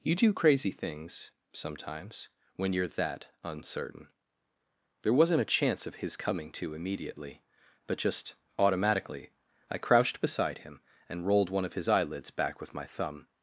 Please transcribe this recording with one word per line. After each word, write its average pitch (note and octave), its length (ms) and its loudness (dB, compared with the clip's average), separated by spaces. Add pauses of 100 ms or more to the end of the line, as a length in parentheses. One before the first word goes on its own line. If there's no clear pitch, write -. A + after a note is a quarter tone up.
You E3 120 2
do G#3+ 180 6
crazy C#3 380 4
things, D#2 580 -6 (240)
sometimes, D#2 760 -8 (260)
when F#2+ 180 0
you're F#2 140 0
that D#2+ 400 -4 (160)
uncertain. D#2 640 -6 (960)
There A2 100 2
wasn't D#3+ 280 6
a - 140 0
chance B2 320 0
of - 100 -10
his - 180 -4
coming E2 380 -4
to D#2+ 200 -6
immediately, D#2 680 -8 (440)
but F#2+ 120 -4
just - 380 -2 (220)
automatically F#2+ 760 2 (380)
I - 80 -4
crouched - 440 4
beside - 380 0
him D2+ 200 -14 (300)
and F2 180 -4
rolled G2 240 4
one F#2+ 140 0
of F2 80 -6
his F2+ 160 -2
eyelids D#2 420 0
back D2+ 300 -2
with D2 120 -10
my D2 120 -8
thumb. D2 420 -6 (160)